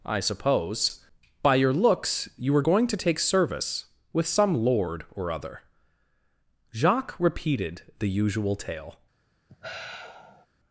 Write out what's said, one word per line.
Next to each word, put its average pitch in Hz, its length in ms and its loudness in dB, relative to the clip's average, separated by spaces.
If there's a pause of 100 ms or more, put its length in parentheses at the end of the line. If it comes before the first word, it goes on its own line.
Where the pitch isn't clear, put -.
I 107 140 -2
suppose, 104 840 -2 (360)
by 135 140 4
your 131 180 4
looks, - 640 0
you 131 160 0
were 147 80 6
going 185 300 4
to 208 80 -2
take 165 220 0
service - 680 -2 (260)
with 160 140 0
some 185 360 2
lord 95 480 0
or 87 200 -4
other?" 76 300 -8 (1120)
Jacques 190 460 0
repeated 123 800 -2
the 104 100 0
usual 101 460 0
tale. 78 460 -10 (1700)